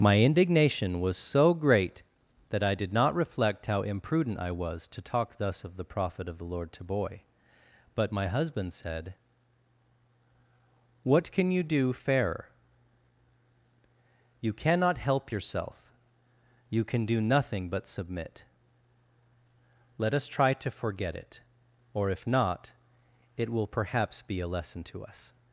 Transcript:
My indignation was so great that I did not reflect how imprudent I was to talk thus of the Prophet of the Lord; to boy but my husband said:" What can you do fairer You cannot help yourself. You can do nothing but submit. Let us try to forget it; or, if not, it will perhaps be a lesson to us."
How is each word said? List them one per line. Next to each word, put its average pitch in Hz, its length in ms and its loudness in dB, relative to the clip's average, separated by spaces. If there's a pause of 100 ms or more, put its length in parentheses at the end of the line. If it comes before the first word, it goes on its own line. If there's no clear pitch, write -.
My 101 160 8
indignation 147 800 4
was 92 160 0
so 156 380 4
great 131 480 2 (480)
that 101 140 -2
I 101 100 2
did 98 180 -4
not 123 220 2
reflect 120 540 0
how 101 160 0
imprudent 104 560 -2
I 90 100 -4
was 87 380 -6
to - 120 -12
talk - 380 -4
thus 101 260 -4
of 90 140 -14
the 92 60 -8
Prophet 92 440 -6
of 85 120 -10
the 87 40 -10
Lord; 85 300 -6
to - 100 -14
boy 90 380 -4 (720)
but 107 180 0
my 101 140 0
husband 101 480 -2
said:" 82 400 -8 (1900)
What 147 280 4
can 185 200 2
you 180 100 2
do 143 320 2
fairer 127 560 0 (1900)
You 110 140 -2
cannot 175 440 2
help 135 380 -2
yourself. - 600 -6 (800)
You 110 140 0
can 117 200 -2
do 113 160 0
nothing 110 480 0
but 95 200 -6
submit. 87 560 -8 (1500)
Let 110 160 2
us 143 140 -2
try 135 240 2
to - 180 -4
forget 92 460 -4
it; - 260 -16 (500)
or, 101 160 0
if 95 160 -4
not, 117 480 0 (640)
it 117 140 -2
will 113 160 0
perhaps - 560 -2
be 95 160 -4
a 87 80 -2
lesson 87 380 -6
to 95 180 -12
us." - 300 -18 (200)